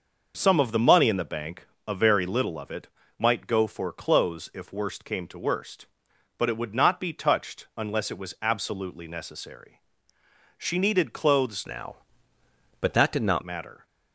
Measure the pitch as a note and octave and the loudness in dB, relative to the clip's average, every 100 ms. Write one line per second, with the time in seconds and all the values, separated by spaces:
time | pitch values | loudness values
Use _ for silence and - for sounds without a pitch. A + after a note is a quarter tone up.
0 | _ _ _ - G3 F3 B2 A2+ B2 F3 | _ _ _ 0 4 4 4 4 6 6
1 | B2 F#2+ E2+ D#2 D2+ F2 - _ - F#2+ | 6 2 -2 -6 -6 -12 -20 _ -10 2
2 | A2 G#2 F2+ A#2 G#2 D#2+ C#2+ E2+ - _ | 4 4 2 -2 -2 -6 -10 -12 -12 _
3 | _ _ A#2 A#2 - A2+ A2 - F#2 - | _ _ 0 0 0 0 0 -2 -6 -6
4 | - D3+ F#2 E2 - F#2 F2+ G2+ G2+ - | 2 2 2 -4 -12 -14 -10 -6 -6 -6
5 | - G2+ F2 F2 A#2+ G2+ - - - _ | -8 -8 -8 -6 -4 -4 -6 -20 -20 _
6 | _ _ _ _ A#2+ A2+ A2+ A2+ D#3 F3+ | _ _ _ _ -2 -2 -4 2 2 2
7 | F3+ - D#3 G#2 - - - - G#2+ G#2+ | -8 -2 0 0 -2 -18 -14 -8 -2 -2
8 | - G2 F#2+ - A2 A2 - G2+ F#2 E2 | -4 -8 -10 -4 -2 -2 -2 -6 -6 -8
9 | E2+ E2+ - - D2+ C2+ - _ _ _ | -10 -10 -10 -14 -14 -16 -20 _ _ _
10 | _ _ _ _ _ _ - F3+ G3+ F#3+ | _ _ _ _ _ _ -4 0 2 2
11 | C3+ - D3+ C#3 C3 G2+ - A#1+ - - | 0 0 4 4 2 -4 -8 -10 -12 -14
12 | _ _ _ _ _ _ _ _ - A2+ | _ _ _ _ _ _ _ _ 0 2
13 | C#3+ C#3 G#2 F2 F2+ F2 - - _ _ | 2 2 0 0 -2 -10 -10 -18 _ _
14 | _ | _